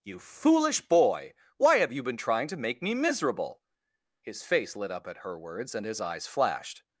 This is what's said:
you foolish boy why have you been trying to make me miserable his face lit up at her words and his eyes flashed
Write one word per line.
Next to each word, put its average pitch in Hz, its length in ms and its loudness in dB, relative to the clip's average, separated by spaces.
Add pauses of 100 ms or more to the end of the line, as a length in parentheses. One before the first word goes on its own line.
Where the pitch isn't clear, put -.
you 98 160 -12
foolish 311 640 2
boy 92 520 4 (240)
why 302 200 6
have 170 140 2
you 131 120 -6
been 120 140 -2
trying 117 320 0
to 190 80 -8
make 117 240 -4
me 196 120 -2
miserable 202 680 -2 (600)
his - 220 -12
face 135 320 -2
lit 101 160 -6
up 90 160 -10
at 90 100 -12
her 90 200 -10
words 87 380 -10
and 107 100 -6
his 110 160 -6
eyes 85 260 -6
flashed - 560 -2 (160)